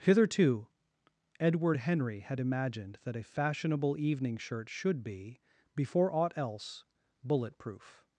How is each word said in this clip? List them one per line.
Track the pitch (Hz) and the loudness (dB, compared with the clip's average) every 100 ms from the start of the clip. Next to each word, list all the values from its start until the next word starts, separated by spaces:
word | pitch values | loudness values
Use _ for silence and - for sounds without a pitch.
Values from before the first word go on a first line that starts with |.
Hitherto | - 196 220 - 156 113 110 _ _ _ _ _ _ _ | 6 6 6 6 4 4 -4 _ _ _ _ _ _ _
Edward | 160 165 165 147 | 0 2 2 0
Henry | 123 170 120 104 | 0 0 0 -4
had | - 131 | -6 -4
imagined | 127 131 131 113 98 101 | -2 0 -2 -6 -12 -10
that | - 113 | -8 -8
a | |
fashionable | 107 - 147 147 165 151 143 143 | -8 -2 -2 0 -2 0 0 0
evening | 147 143 131 113 | -2 0 -2 -4
shirt | - 117 113 | -6 -8 -8
should | - 190 156 | -4 -2 -2
be, | 110 95 101 123 _ _ _ - | -6 -10 -12 -18 _ _ _ -4
before | 135 175 185 | 0 2 2
aught | 156 170 - | 2 -2 -2
else, | 127 107 - - _ _ _ _ | -4 -6 -12 -16 _ _ _ _
bullet | 127 143 113 _ | -2 0 0 _
proof. | 120 95 - - _ | -12 -12 -18 -20 _